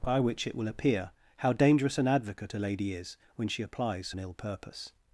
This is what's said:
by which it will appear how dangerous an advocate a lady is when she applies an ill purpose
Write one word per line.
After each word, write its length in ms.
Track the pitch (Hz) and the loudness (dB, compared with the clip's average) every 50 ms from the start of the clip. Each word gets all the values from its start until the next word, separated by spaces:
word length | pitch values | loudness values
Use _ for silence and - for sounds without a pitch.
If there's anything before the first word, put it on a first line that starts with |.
by 180 | - 127 127 135 | 2 2 4 4
which 280 | 127 117 - - - | 4 2 2 0 -6
it 80 | - - | -6 -4
will 120 | 120 113 | -4 -4
appear 440 | 110 - - - 143 117 95 92 92 _ _ _ _ _ | -4 -4 0 2 2 2 2 -2 -6 _ _ _ _ _
how 160 | - - 127 123 | 0 0 0 4
dangerous 460 | - 143 143 151 143 135 135 - - | 6 8 8 8 6 4 2 2 2
an 80 | 131 | 2
advocate 480 | 127 135 139 113 104 101 - 104 98 - | 4 4 2 2 -2 -8 -8 -10 -8 -6
a 40 | 104 | -4
lady 340 | 101 101 98 98 101 98 92 | -2 -2 -2 -2 -2 -4 -4
is 240 | 87 90 - - _ _ _ _ | -6 -10 -12 -16 _ _ _ _
when 120 | - 113 | -4 -4
she 140 | 104 - - | -4 -2 -4
applies 520 | 107 - - - 123 113 98 92 92 - | -6 -8 -4 -4 -2 -2 -2 -4 -6 -8
an 80 | - 95 | -8 -8
ill 160 | 95 92 87 | -8 -8 -10
purpose 580 | - - 107 98 - - - - - - - _ _ _ _ | -8 -8 -8 -8 -8 -12 -16 -14 -14 -16 -16 _ _ _ _